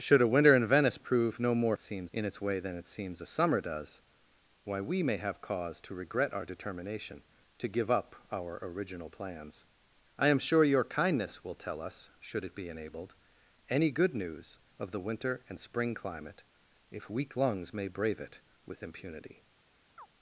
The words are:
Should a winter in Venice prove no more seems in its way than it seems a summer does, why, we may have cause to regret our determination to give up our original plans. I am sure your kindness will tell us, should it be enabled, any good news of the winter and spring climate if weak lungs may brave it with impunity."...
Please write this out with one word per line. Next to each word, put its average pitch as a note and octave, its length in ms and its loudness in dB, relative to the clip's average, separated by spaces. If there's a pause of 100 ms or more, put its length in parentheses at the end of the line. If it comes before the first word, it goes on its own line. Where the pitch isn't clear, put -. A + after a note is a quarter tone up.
Should C3 220 8
a A#2+ 40 8
winter C#3+ 280 10
in A#2+ 100 6
Venice C3 320 6
prove A#2 420 2
no A#2+ 140 2
more A#2 240 4
seems F#2 340 -8
in A2 120 -2
its G2+ 160 -4
way G2 200 0
than F2+ 160 -6
it E2+ 100 -8
seems F2+ 340 -8
a - 60 -8
summer D#3 360 2
does, D2+ 420 -8 (600)
why, G2 160 -4
we E3 220 -2
may A#2+ 160 0
have G2 240 -6
cause F2 400 -4
to - 140 -12
regret G#2+ 360 -2
our G2 140 -4
determination F#2 800 -8 (340)
to B2 100 -4
give G#2+ 220 0
up A2+ 260 0 (160)
our F2 300 -6
original F2+ 480 -8
plans. D#2+ 560 -12 (540)
I C#3 80 4
am D3 100 6
sure D#3+ 260 6
your C#3 200 6
kindness D3+ 600 0
will F#2 120 -8
tell D#2+ 260 -8
us, - 380 -10
should G2+ 240 -6
it F2+ 100 -10
be F2+ 160 -8
enabled, D#2+ 460 -10 (540)
any D3 200 2
good D#3 240 0
news E2 460 -6 (180)
of F#2+ 140 -6
the G2+ 100 -4
winter A2+ 480 -4
and F#2+ 100 -10
spring A#2+ 360 -4
climate D#2+ 480 -10 (480)
if - 180 -12
weak B2+ 260 -4
lungs A2 380 -2
may G2+ 140 -4
brave G2 320 -2
it - 200 -14 (280)
with F2+ 160 -10
impunity."... E2 600 -14 (800)